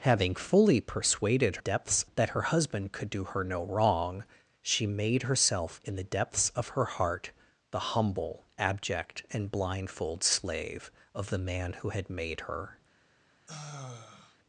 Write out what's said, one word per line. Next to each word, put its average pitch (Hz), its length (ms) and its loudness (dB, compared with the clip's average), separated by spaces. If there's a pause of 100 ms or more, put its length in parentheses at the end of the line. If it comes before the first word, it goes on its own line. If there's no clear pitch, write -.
Having 101 320 4
fully 180 480 6
persuaded 110 760 2
depths - 460 -2 (120)
that 113 160 2
her 107 100 0
husband 113 520 0
could 104 180 -6
do 98 140 -4
her 95 200 -2
no 92 180 -2
wrong, 95 600 2 (400)
she - 240 0
made 107 360 2
herself 117 640 0
in 98 120 -6
the 92 60 -4
depths - 520 -2
of - 140 -2
her 127 160 2
heart 90 460 -2 (400)
the - 200 -4
humble, 92 560 0 (100)
abject, 98 760 -2
and 101 200 -2
blindfold 92 720 -2
slave - 680 -2 (220)
of 104 160 -6
the 107 80 0
man 90 440 -2
who 104 100 -4
had - 180 -4
made 82 320 -4
her. 85 380 -8 (1700)